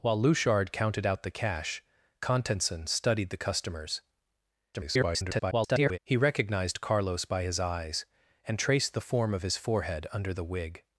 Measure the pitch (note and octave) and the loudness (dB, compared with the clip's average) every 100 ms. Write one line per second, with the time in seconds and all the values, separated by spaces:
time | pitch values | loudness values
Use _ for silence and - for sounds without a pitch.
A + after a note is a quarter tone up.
0 | A#2+ A2 B2+ E3 C3 G#2 F#2+ - A2 G#2 | 2 4 4 4 4 4 2 0 0 2
1 | G2+ F#2+ F#2+ - A2+ D#2+ D#2 - _ _ | 0 0 -4 -2 -2 -2 -4 -8 _ _
2 | _ _ - B2+ A#2+ G2 - E2+ D#2+ - | _ _ 0 0 2 0 0 -4 -4 0
3 | B2 A2 F#2 - - F#2+ - E2 D#2 - | 2 2 -2 -4 -2 -2 -4 -8 -8 -10
4 | _ _ _ _ _ _ _ - D#2 - | _ _ _ _ _ _ _ -10 -2 2
5 | F#2+ E2+ F#2 G#2+ F#2+ A2+ A2 C3 C#3+ F2+ | 2 0 -2 0 0 0 2 2 2 0
6 | - B2 C#3+ - G#2 G2+ F2+ - - G#2+ | 0 2 2 2 -2 0 -2 -4 0 2
7 | G2 F2+ - F#2+ F2+ F2 F2+ F2 D#2+ D#2+ | 2 -2 -2 -2 -2 -2 -2 -4 -6 -8
8 | - _ _ _ - A2 - C#3 - A2+ | -10 _ _ _ -6 -2 2 2 2 -4
9 | - B2 A2 G2 F#2 - - A2 F2 D#2+ | 0 2 2 0 0 -2 0 0 0 -6
10 | D#2+ G#2+ G2 F#2 E2+ F#2 E2 E2+ _ | -4 -4 -2 -4 -4 -4 -4 -10 _